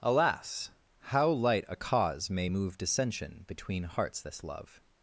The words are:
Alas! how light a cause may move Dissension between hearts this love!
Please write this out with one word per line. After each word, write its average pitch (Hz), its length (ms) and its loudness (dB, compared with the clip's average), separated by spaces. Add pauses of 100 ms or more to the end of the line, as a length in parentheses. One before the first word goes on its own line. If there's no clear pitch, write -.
Alas! 127 680 0 (300)
how 143 280 2
light 120 380 4
a 90 80 -6
cause 87 560 0
may 90 180 2
move 92 300 0
Dissension 104 720 -2
between 92 360 -4
hearts - 380 -4
this - 220 -12
love! - 380 -10 (220)